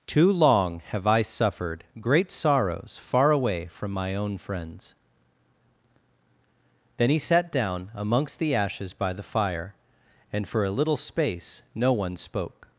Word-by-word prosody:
Too 170 +6 +6
long 95 - +4
have 105 -1 -4
I 110 +1 +6
suffered 100 -7 -1
great 155 - +3
sorrows 135 - +1
far 135 +4 +4
away 105 - +1
from 100 +4 -8
my 95 -1 -3
own 100 0 -3
friends." 85 -4 -9 2.0
Then 120 +2 +3
he 155 - +4
sat 170 +2 +3
down 95 -8 -2
amongst 120 +8 0
the 155 -3 0
ashes 100 -3 -2
by 95 -1 -2
the 95 +2 -9
fire, 95 -3 -3 0.6
and 105 -2 -3
for 110 0 0
a 95 - -1
little 150 +9 +1
space 130 - -2
no 125 +4 +3
one 95 -6 -2
spoke. - - -7
105 Hz, 145 wpm, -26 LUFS, 95-140 Hz, 2.0 s, Too